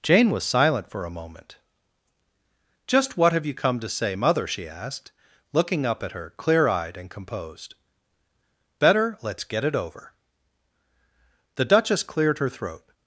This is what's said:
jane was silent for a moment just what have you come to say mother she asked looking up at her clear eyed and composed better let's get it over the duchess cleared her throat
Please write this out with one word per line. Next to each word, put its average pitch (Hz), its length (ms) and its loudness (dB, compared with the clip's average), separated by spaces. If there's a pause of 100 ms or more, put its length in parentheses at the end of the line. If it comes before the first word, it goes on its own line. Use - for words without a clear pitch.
jane 208 280 6
was 101 120 -2
silent 127 460 0
for 98 160 -6
a 85 100 -8
moment 82 420 -14 (1300)
just 262 300 2
what 170 160 6
have 160 120 0
you 147 80 -4
come 123 260 0
to 110 100 -6
say 101 260 -2
mother 117 340 2
she 87 200 -8
asked 87 440 -12 (400)
looking 160 340 0
up 117 180 -2
at 92 100 -8
her 85 240 -12
clear 160 320 2
eyed 87 260 -2
and 90 160 -12
composed 87 640 -12 (1040)
better 214 420 4
let's 104 220 -6
get 110 200 -4
it 143 120 -2
over - 380 -6 (1400)
the 127 100 0
duchess 214 380 4
cleared 156 340 0
her 135 120 -2
throat 85 380 -10 (180)